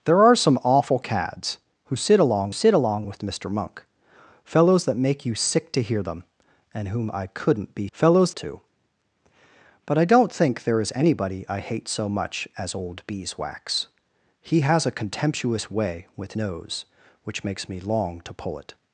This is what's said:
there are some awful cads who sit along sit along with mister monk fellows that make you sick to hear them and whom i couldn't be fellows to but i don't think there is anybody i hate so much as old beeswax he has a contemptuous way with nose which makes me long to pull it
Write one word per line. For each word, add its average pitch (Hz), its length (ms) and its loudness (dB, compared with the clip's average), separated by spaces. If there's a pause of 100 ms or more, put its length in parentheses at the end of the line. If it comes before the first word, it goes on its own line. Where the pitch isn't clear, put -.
there 175 180 6
are 240 120 10
some 147 280 4
awful 131 340 4
cads 92 640 -6 (260)
who 135 100 -4
sit 208 240 4
along 104 360 2
sit 220 220 2
along 107 340 0
with - 160 -10
mister 98 260 -8
monk 101 340 -6 (640)
fellows 175 400 4
that 127 220 0
make 139 180 -2
you 120 80 -2
sick - 380 -2
to 135 100 0
hear 107 220 -2
them 85 220 -8 (500)
and 104 140 -6
whom 110 220 -2
i 95 140 -4
couldn't - 480 -2
be 101 200 -6
fellows 170 420 4
to - 260 -12 (1300)
but 147 120 0
i 165 60 4
don't 226 260 6
think 135 340 0
there 113 180 2
is 101 120 -4
anybody 98 540 0
i 98 120 -4
hate - 280 -6
so 104 220 -4
much 101 360 -4 (120)
as 92 160 -8
old 90 320 -8
beeswax - 840 -8 (540)
he 165 180 2
has 139 260 2
a 127 60 0
contemptuous 117 800 -4
way 92 360 -4 (100)
with 98 160 -12
nose 98 520 -8 (380)
which - 200 -10
makes 98 240 -8
me 92 120 -10
long 92 420 -4
to - 100 -14
pull 80 260 -8
it - 140 -18 (220)